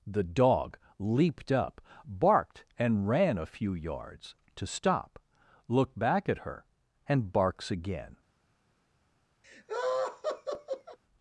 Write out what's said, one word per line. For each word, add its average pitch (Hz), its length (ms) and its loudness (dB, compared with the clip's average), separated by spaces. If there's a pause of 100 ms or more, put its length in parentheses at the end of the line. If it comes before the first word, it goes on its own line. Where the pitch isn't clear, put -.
The 101 180 -2
dog 87 560 2 (200)
leaped 123 540 0
up, 120 300 -2 (220)
barked, 107 600 0 (140)
and 110 300 2
ran 139 300 2
a 80 80 -4
few 101 280 -4
yards, 78 640 -8 (200)
to 101 100 -6
stop, - 540 -2 (480)
look 127 280 2
back 135 320 0
at 95 120 0
her, - 240 -12 (440)
and 120 240 2
barks 92 380 2
again. 85 460 -6 (3000)